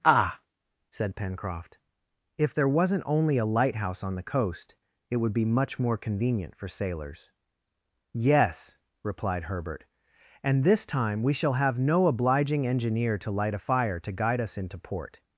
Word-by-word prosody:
"Ah!" - - +5 0.5
said 105 -4 -4
Pencroft, 95 -3 -7 0.6
"if 150 -1 +1
there 150 -3 +3
wasn't 180 +7 +3
only 150 -1 +2
a 115 - +1
lighthouse 110 -4 0
on 95 -1 -4
the 90 - -7
coast, 110 -7 -3 0.4
it 120 - +1
would 115 -2 0
be 115 0 +1
much 125 +5 +1
more 120 -3 +1
convenient 110 -2 -2
for 100 - -10
sailors." 85 -6 -6 0.8
"Yes," 115 - +3 0.3
replied 100 -4 -3
Herbert, 85 -2 -7 0.6
"and 135 -1 +2
this 205 +6 +5
time 110 -6 -1
we 135 +5 +3
shall 145 0 +2
have 135 -1 +2
no 160 +8 +4
obliging 140 +1 +2
engineer 115 -3 0
to 110 - -7
light 105 +1 -1
a 105 - -4
fire 115 -3 0
to 90 +4 -8
guide 115 +6 0
us 110 -5 -2
into 95 -2 -7
port!" - - -9
115 Hz, 160 wpm, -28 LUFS, 95-135 Hz, 0.8 s, Ah